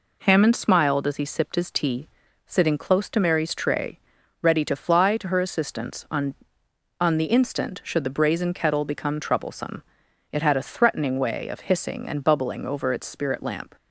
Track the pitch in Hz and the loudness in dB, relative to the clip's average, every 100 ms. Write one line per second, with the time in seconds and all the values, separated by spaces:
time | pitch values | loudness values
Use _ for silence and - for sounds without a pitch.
0 | _ _ - 190 220 233 - 180 147 139 | _ _ 4 6 6 4 4 4 4 2
1 | 143 143 143 - 147 - 175 - 143 123 | 0 -4 -4 -2 -2 -2 -4 -4 -2 -4
2 | 151 _ _ _ _ - 156 147 - 190 | -8 _ _ _ _ 2 2 0 2 0
3 | - 214 175 160 160 - - - - - | 2 0 2 2 -2 -4 -2 -2 -4 -12
4 | _ _ _ _ 170 160 147 147 - 170 | _ _ _ _ 2 2 0 -2 2 4
5 | 190 220 180 185 185 - 147 - - - | 4 0 -2 -2 -2 -4 -6 -6 -10 -10
6 | - 151 139 - - _ _ _ _ _ | -6 -2 -2 -6 -20 _ _ _ _ _
7 | 175 160 160 247 247 - 127 180 - 165 | 0 2 2 2 2 -2 -6 -8 -4 -4
8 | 135 139 151 170 175 175 156 147 147 147 | -2 0 2 2 -2 0 0 0 -2 -4
9 | 147 151 - 120 - - - - _ _ | -4 -4 -2 -2 -2 -8 -10 -10 _ _
10 | _ _ _ 147 156 135 - - 233 - | _ _ _ -2 0 0 -4 2 2 2
11 | 143 131 123 110 104 113 - 180 - - | -2 0 -2 -2 -6 -10 -2 -2 0 -8
12 | - 143 147 147 127 101 107 143 135 127 | -6 -2 2 2 0 -4 -6 -4 -2 -4
13 | - - 143 131 131 101 - - _ | -8 -6 -4 -2 -4 -6 -10 -18 _